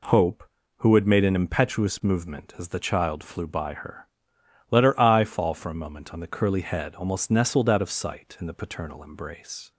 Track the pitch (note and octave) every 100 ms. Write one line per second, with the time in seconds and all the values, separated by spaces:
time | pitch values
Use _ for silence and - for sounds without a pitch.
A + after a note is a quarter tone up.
0 | - A2+ F2 - - _ _ _ A2 A2
1 | G2 G2+ G2 F#2 F2+ - B2+ - G2+ -
2 | G2 F2+ E2+ C#2+ - - E2+ F#2 - F#2+
3 | E2+ D#2 - - E2 D#2+ D2+ D2 - -
4 | - _ _ _ _ _ _ A#2 C3 C#3
5 | A#2 A2 G#2+ - E2 D#2+ E2+ D#2+ D2+ D2+
6 | - E2 E2 - G#2 F#2+ E2+ E2+ D2+ -
7 | F#2 F#2 - A2+ A#2+ C#3 A#2 G#2 F#2+ -
8 | E2 C#2+ _ - E2+ - - - D#2+ D2
9 | D2+ D2 D2+ D2 - - -